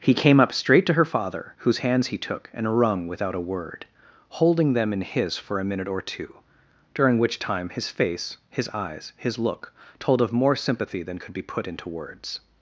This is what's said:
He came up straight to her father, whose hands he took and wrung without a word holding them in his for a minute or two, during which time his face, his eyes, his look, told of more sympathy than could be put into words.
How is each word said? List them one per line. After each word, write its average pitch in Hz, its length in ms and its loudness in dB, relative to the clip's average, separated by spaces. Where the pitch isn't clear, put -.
He 127 140 4
came 139 240 8
up 123 120 6
straight - 360 4
to 160 80 2
her 165 100 4
father, 92 520 -6
whose - 220 2
hands 127 280 0
he - 100 -6
took - 380 -8
and 110 240 0
wrung 104 260 2
without 92 300 -4
a 87 120 -4
word 90 380 -8
holding 165 360 4
them 110 220 2
in 98 80 -2
his 92 360 -2
for - 220 -6
a 95 40 -2
minute 98 260 -4
or 95 120 -4
two, - 360 -12
during 127 240 4
which 113 220 2
time 92 300 -4
his - 180 -6
face, - 500 -4
his - 200 -6
eyes, 85 480 -10
his 117 240 -6
look, - 340 -4
told 127 240 4
of 107 100 2
more 131 220 4
sympathy 110 480 -2
than 90 160 -8
could - 160 -14
be 95 80 -6
put - 260 -6
into 87 220 -10
words. - 520 -10